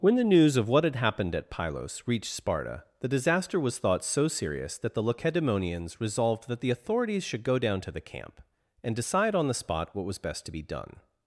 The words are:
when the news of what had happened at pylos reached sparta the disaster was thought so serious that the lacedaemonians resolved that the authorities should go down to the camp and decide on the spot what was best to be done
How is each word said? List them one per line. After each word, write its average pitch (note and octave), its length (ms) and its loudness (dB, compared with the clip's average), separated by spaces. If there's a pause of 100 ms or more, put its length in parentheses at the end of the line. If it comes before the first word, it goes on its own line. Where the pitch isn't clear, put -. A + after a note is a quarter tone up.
when G#3 140 6
the A#3 180 6
news D#3 240 8
of G#2+ 100 2
what C#3 160 4
had D3+ 120 0
happened G#2+ 400 0
at - 160 -6
pylos C#2+ 560 -6
reached A#2 260 -2
sparta C2+ 520 -4 (160)
the C3+ 60 -4
disaster E3 520 0
was B2+ 180 0
thought F#2 260 2
so D3 240 0
serious D2 520 -4
that - 160 -4
the A2 80 0
lacedaemonians G#2+ 960 -2
resolved A2+ 460 0
that A#2+ 120 -6
the B2+ 120 0
authorities G#3+ 520 -2
should A#2 200 -6
go B2+ 160 2
down G#2 220 0
to F2+ 100 -8
the - 100 -8
camp - 400 -14 (400)
and - 140 -2
decide G3+ 400 0
on D#3 120 2
the B2 60 0
spot - 400 -4
what F#2+ 120 -4
was G2 120 -6
best - 280 -8
to - 60 -12
be D#2+ 120 -8
done D2 380 -10 (280)